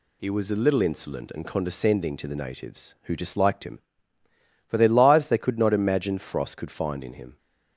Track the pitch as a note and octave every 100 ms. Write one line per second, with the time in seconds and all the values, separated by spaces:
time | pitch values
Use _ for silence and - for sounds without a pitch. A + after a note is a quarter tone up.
0 | _ _ G2 G#2 G2 G#2+ C3+ C#3 F2+ D2
1 | - C2+ A#1 - E2 G2 F2+ - A2 G#2
2 | E2 C#2+ D2 C#2+ C2 C2+ A1+ - - -
3 | - E2 F2+ G2+ G2 - - A1 _ _
4 | _ _ _ _ _ _ _ A2 A2+ A#2
5 | C3+ D3+ C#3+ A#2 - A2+ A2 G#2 G2 F#2+
6 | G2 F#2+ - D#2 C#2 - E2 - D#2 C#2
7 | B1+ B1+ B1+ - _ _ _